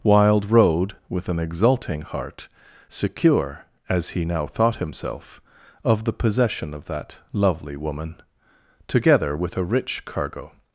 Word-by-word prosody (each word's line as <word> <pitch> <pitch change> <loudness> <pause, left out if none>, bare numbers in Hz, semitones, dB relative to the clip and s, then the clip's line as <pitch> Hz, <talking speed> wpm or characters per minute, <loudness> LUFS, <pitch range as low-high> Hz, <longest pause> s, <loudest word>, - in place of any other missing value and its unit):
Wild 105 -1 +5
rode 100 -4 +5
with 90 +1 -5
an 90 - -1
exulting 85 - +1
heart, - - -9 0.4
secure, - - +1 0.2
as 90 -2 +1
he 85 -2 -2
now 80 -3 -2
thought 115 +6 +1
himself, 75 - -4 0.4
of 110 0 +2
the 115 - 0
possession 110 -8 0
of 75 -1 -11
that - - -8
lovely 85 -8 0
woman, 75 +2 -7 0.7
together 75 0 +4
with 90 +2 -4
a 95 - 0
rich 120 +8 -2
cargo. - - -6
90 Hz, 135 wpm, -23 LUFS, 80-105 Hz, 0.7 s, Wild